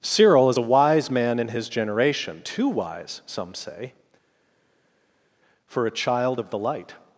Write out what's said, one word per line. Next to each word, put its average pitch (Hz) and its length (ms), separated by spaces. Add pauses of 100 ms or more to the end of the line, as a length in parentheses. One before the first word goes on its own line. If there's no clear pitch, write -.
'Cyril 160 460
is 127 100
a 127 60
wise 139 480
man 120 300
in 113 80
his 113 200
generation 107 760
too 254 240
wise, 85 580
some 90 300
say, 113 380 (1700)
for 123 180
a 110 60
child 123 500
of 107 120
the 104 80
light. 107 360 (240)